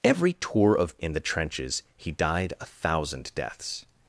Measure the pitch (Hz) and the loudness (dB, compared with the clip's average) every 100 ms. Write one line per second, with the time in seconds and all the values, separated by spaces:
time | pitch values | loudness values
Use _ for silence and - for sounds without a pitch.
0 | 240 262 175 175 - 107 104 107 90 - | 4 4 2 0 -2 4 6 6 2 -2
1 | 82 78 - - 78 - 65 - _ _ | -4 -4 -2 -2 -2 -4 -6 -8 _ _
2 | - 76 80 85 92 - - - 82 80 | -10 -2 0 0 -4 -8 -14 -6 -2 0
3 | 73 69 64 - 60 - - - - _ | -2 -8 -8 -8 -8 -10 -12 -12 -16 _